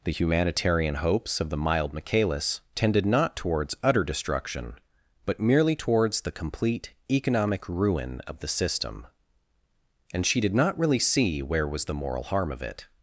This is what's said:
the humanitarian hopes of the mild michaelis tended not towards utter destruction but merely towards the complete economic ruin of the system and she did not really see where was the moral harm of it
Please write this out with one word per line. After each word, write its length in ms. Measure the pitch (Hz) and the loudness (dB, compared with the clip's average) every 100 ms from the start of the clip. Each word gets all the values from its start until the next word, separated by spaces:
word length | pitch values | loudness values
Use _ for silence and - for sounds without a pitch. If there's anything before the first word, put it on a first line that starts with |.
the 80 | - | -4
humanitarian 880 | 78 82 82 87 - 92 85 78 71 | 0 2 2 2 0 2 2 0 0
hopes 440 | 82 107 - - | 0 0 0 -4
of 100 | 80 | -2
the 60 | 76 | -2
mild 360 | 78 82 73 | 0 0 -2
michaelis 680 | 76 - 110 101 73 - - _ | -6 -2 0 2 0 -4 -6 _
tended 320 | - 110 104 98 | 0 2 2 2
not 300 | 123 160 - | 2 0 -2
towards 400 | 90 80 76 - | -2 -2 -2 0
utter 220 | 131 120 | 2 2
destruction 720 | 76 76 - 69 - 65 60 - _ _ _ _ | 0 -4 -4 -4 -4 -10 -10 -14 _ _ _ _
but 160 | - 92 | -6 0
merely 340 | 110 143 160 | 4 4 4
towards 480 | 156 - 113 110 - | 0 0 2 2 0
the 80 | - | -6
complete 640 | - 80 - 117 117 - _ - | -6 -8 0 0 0 -8 _ -2
economic 580 | 135 135 120 104 98 - | 0 2 2 2 -2 -4
ruin 520 | 87 101 82 64 64 - | 0 2 2 -2 -8 -12
of 140 | - | -10
the 80 | - | -6
system 580 | - 90 - 60 52 - _ _ _ _ _ _ _ _ _ _ | -2 -2 -2 -4 -8 -16 _ _ _ _ _ _ _ _ _ _
and 140 | 90 90 | -2 0
she 140 | 127 | 2
did 140 | 107 | 2
not 240 | 107 170 - | 4 2 2
really 200 | 160 127 | 2 4
see 440 | - - 107 73 | 4 4 2 0
where 240 | 67 80 76 | 0 0 0
was 180 | 76 | -2
the 100 | - | -4
moral 300 | 73 69 64 | -4 -4 -6
harm 260 | 67 98 87 | -2 -2 -2
of 120 | 64 | -4
it 240 | 60 - - _ | -8 -10 -20 _